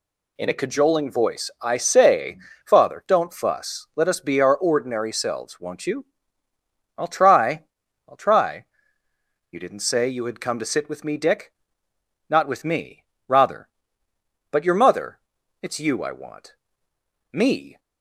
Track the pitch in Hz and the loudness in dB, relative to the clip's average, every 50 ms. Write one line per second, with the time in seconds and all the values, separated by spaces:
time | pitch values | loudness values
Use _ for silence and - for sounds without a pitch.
0 | _ _ _ _ _ _ _ - 110 - - - - 131 - 139 143 156 165 156 | _ _ _ _ _ _ _ -6 -4 -4 -4 -4 -6 -4 0 2 2 2 2 0
1 | 147 127 104 123 113 95 76 - - - - _ - 117 123 127 - - - 254 | -2 -2 0 0 0 0 -2 -6 -12 -12 -12 _ -4 -4 -4 -2 -2 2 4 6
2 | 247 160 101 80 67 67 - - - - - _ _ - 214 170 117 90 76 85 | 6 6 4 2 -2 -10 -14 -16 -20 -20 -20 _ _ 4 6 6 6 4 -2 -12
3 | _ - 190 170 170 175 - - - 101 73 - - - - - - _ _ 147 | _ 0 0 0 0 -4 -8 -4 -4 -4 -4 -4 -10 -12 -14 -14 -16 _ _ -2
4 | 160 180 175 - _ 151 139 135 135 135 139 - 185 175 156 143 120 127 117 107 | -2 -2 -2 -4 _ -2 0 2 4 4 2 2 2 0 0 0 -2 -4 -6 -6
5 | 110 113 110 - - 110 76 62 62 - - _ 87 90 90 90 - 170 220 277 | -6 -6 -6 -6 -4 -4 -6 -8 -10 -16 -18 _ -12 -12 -12 -8 -8 -8 -8 -8
6 | - _ _ _ _ _ _ _ _ _ _ _ _ _ _ _ _ _ _ - | -10 _ _ _ _ _ _ _ _ _ _ _ _ _ _ _ _ _ _ -10
7 | 170 - - - 185 196 185 143 113 120 151 160 _ _ _ _ _ _ _ _ | -10 -10 0 4 6 6 8 6 4 0 -4 -6 _ _ _ _ _ _ _ _
8 | _ _ 131 _ - 202 220 202 117 82 76 - _ _ _ _ _ _ _ _ | _ _ -20 _ 0 2 2 2 2 0 -8 -14 _ _ _ _ _ _ _ _
9 | _ _ _ _ _ _ _ _ _ _ - 82 87 87 101 101 - - 135 120 | _ _ _ _ _ _ _ _ _ _ -16 -14 -14 -14 -12 -8 -6 -4 -2 -2
10 | 120 131 131 123 117 120 113 - - 127 120 117 - - - 151 147 - 151 147 | -2 -2 -4 -6 -8 -8 -10 -8 -6 -6 -6 -6 -6 -4 -4 -4 -4 -6 -14 -10
11 | - 151 151 147 151 160 196 - - _ _ _ _ _ _ _ _ _ _ _ | -8 -8 -8 -2 -2 -2 -2 -2 -6 _ _ _ _ _ _ _ _ _ _ _
12 | _ _ _ _ _ _ 151 160 151 139 131 - - 156 170 127 80 - - _ | _ _ _ _ _ _ 0 0 2 0 -6 -6 -4 -4 -4 -4 -6 -10 -20 _
13 | _ _ _ _ _ - 127 135 131 95 76 53 50 _ _ _ _ _ _ _ | _ _ _ _ _ 2 4 4 4 4 0 -14 -18 _ _ _ _ _ _ _
14 | _ _ _ _ _ _ _ _ _ _ - 151 139 180 180 196 247 254 - 92 | _ _ _ _ _ _ _ _ _ _ -4 -2 0 2 2 4 4 4 4 2
15 | 69 62 - _ _ _ _ _ _ _ _ _ - - - - 151 156 131 92 | -6 -10 -16 _ _ _ _ _ _ _ _ _ -14 -12 -12 -4 -2 -2 -2 -2
16 | 76 67 65 64 65 62 50 50 _ - _ _ _ _ _ _ _ _ _ _ | -4 -8 -10 -12 -16 -20 -20 -20 _ -20 _ _ _ _ _ _ _ _ _ _
17 | _ _ _ _ _ _ - 147 226 277 175 - - - - _ _ _ _ _ | _ _ _ _ _ _ -2 0 0 0 0 -2 -6 -14 -20 _ _ _ _ _